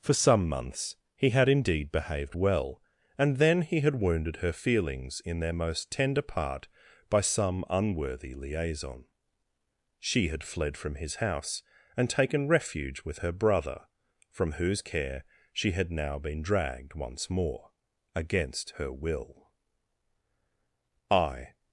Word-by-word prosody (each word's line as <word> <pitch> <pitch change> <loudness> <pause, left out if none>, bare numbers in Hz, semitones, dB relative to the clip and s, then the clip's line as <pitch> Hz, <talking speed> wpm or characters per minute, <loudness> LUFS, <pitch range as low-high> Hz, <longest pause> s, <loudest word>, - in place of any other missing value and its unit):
For 145 - +4
some 100 - +6
months 65 -3 -4 0.2
he 135 - +4
had 130 0 +6
indeed 90 - +3
behaved 75 -1 -3
well, 95 +1 +1 0.4
and 140 -1 +4
then 160 +4 +7
he 160 0 +1
had 145 -5 +3
wounded 85 -3 +1
her 90 -4 -1
feelings 70 - 0
in 85 0 -4
their 80 +1 -1
most 85 -1 -3
tender 140 +1 +2
part 70 - -5 0.4
by 105 -1 +5
some 95 -2 +2
unworthy 90 -10 -1
liaison. 70 -2 -6 0.9
She - - +2
had - - -6
fled 75 +1 -3
from 75 -1 -6
his 75 0 -6
house - - -2 0.3
and 125 -1 +3
taken 140 +3 +3
refuge 80 - +1
with - - -8
her 85 0 -2
brother, 100 -1 +1 0.4
from 80 - -1
whose 90 +5 0
care 65 -6 -4 0.3
she 105 -3 +1
had 90 -1 -1
now 75 -3 -3
been 75 +1 -6
dragged 75 -8 -1
once - - -6
more, 90 -1 -3 0.4
against 80 0 -1
her - - -5
will. 80 +5 -6 1.6
I 65 -2 +2
85 Hz, 140 wpm, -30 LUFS, 75-110 Hz, 1.6 s, then